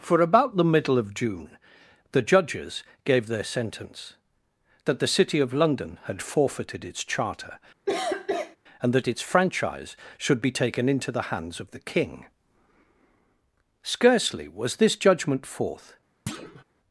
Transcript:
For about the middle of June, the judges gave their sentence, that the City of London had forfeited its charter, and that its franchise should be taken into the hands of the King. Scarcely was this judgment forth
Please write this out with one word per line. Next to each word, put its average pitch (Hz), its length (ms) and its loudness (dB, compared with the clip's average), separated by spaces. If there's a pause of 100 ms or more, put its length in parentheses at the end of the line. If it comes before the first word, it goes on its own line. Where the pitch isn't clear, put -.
For 170 180 2
about 208 380 4
the 170 80 4
middle 156 320 4
of 104 160 -2
June, 95 440 -6 (540)
the 127 120 2
judges 113 600 0 (220)
gave 127 220 2
their 110 160 -4
sentence, - 720 -8 (680)
that 143 120 0
the 135 100 0
City - 320 2
of 127 140 0
London 131 520 0
had 98 180 -8
forfeited 120 600 -2
its - 200 -10
charter, - 560 -6 (1200)
and 123 140 0
that 131 140 0
its 117 120 -4
franchise 104 760 -2 (240)
should 131 200 2
be 127 120 0
taken 123 360 -2
into 135 220 0
the 117 240 -6
hands 87 260 -8
of - 120 -16
the - 80 -16
King. - 480 -4 (1500)
Scarcely 214 680 2
was 104 280 -6
this 220 200 4
judgment 156 520 2
forth - 480 -8 (960)